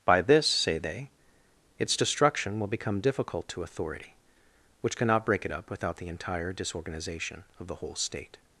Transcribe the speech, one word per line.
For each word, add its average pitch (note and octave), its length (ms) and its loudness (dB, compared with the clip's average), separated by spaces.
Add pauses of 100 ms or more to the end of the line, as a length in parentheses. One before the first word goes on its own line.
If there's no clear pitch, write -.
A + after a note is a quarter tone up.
"By F2+ 200 8
this," D3 240 6
say - 320 2
they, E2+ 320 -8 (640)
"its - 180 0
destruction A#2+ 640 2
will G#2 80 0
become G#2 340 -2
difficult B2+ 480 0
to - 120 -8
authority, - 560 -8 (640)
which - 160 -2
cannot A2+ 300 4
break G2+ 180 2
it D#2+ 60 -2
up D#2 180 -8
without G2 280 -4
the F2+ 100 -10
entire F2 460 -4
disorganization E2 880 -8 (160)
of F2+ 80 -10
the D#2 80 -6
whole D2+ 200 -8
state." - 440 -6 (200)